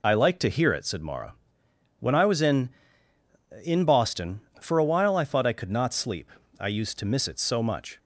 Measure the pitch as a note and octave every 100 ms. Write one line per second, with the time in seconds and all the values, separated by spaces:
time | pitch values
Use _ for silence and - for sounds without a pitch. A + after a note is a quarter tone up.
0 | G#2+ G#2+ D#3 F3+ A2+ B2+ B2+ D2+ - F2
1 | D#2 C2 G#1+ - _ _ _ _ _ _
2 | A#2+ D3 G3+ E3 D3+ C#3 B2+ _ _ _
3 | _ _ _ _ _ - D#3 E3+ D#3+ C3+
4 | A2+ - F2 G2+ _ _ - E3 D3+ E3+
5 | G3+ F#3 D3 C3+ B2 A2 F#2+ A2 B2+ -
6 | B2 F2 - - _ _ G2 G#2 G#2+ -
7 | G2+ C3 - - - A#2 A2+ G2 - -